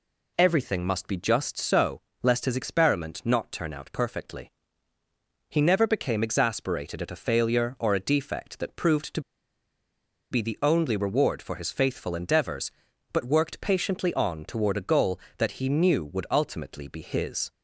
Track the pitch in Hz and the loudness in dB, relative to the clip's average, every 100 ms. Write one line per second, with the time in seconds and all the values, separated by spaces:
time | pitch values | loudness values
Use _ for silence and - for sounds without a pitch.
0 | _ _ _ - 180 160 - 90 90 92 | _ _ _ 2 4 4 0 -2 0 -2
1 | - 92 - 120 - - - 180 95 69 | -2 -2 2 2 2 -6 2 2 2 -2
2 | _ _ 127 120 - 123 - - 160 95 | _ _ 0 2 0 -4 -2 2 2 2
3 | 80 - 117 120 - - 80 71 69 - | -4 -4 0 0 0 -8 -6 -6 -8 -4
4 | 120 87 - 71 64 _ _ _ _ _ | -4 -4 -10 -12 -12 _ _ _ _ _
5 | _ _ _ _ _ 151 151 190 220 220 | _ _ _ _ _ 2 2 4 4 2
6 | - 107 110 - 120 - - 82 73 82 | 0 0 0 0 0 -2 -4 -4 -4 -6
7 | 87 90 - 117 117 120 120 131 113 98 | -6 -4 0 2 2 0 0 -2 0 0
8 | - 143 - 65 - - - - 170 151 | 2 -2 0 -8 -8 -8 -8 -2 2 2
9 | - - - _ _ _ _ _ _ _ | 0 -8 -8 _ _ _ _ _ _ _
10 | _ _ _ 123 107 104 143 170 147 104 | _ _ _ -2 -2 -2 2 2 2 0
11 | 101 113 127 73 - 90 85 - 135 - | 0 2 2 0 -6 -6 -6 0 0 0
12 | 92 85 90 156 120 69 - _ _ _ | -6 -4 0 0 0 -6 -8 _ _ _
13 | _ 170 123 156 160 - - 190 - 190 | _ -4 2 0 0 -4 0 0 0 -2
14 | 180 - 104 80 78 117 104 98 95 156 | -2 0 -2 -2 -6 0 0 0 2 2
15 | 104 90 - _ 113 - 131 147 180 123 | 2 -2 -8 _ -4 0 0 4 4 2
16 | 76 92 - 139 151 - 69 - 71 80 | 0 -4 0 -2 0 -6 -8 -10 -10 -10
17 | - - 80 62 - _ | -4 -2 -2 -6 -8 _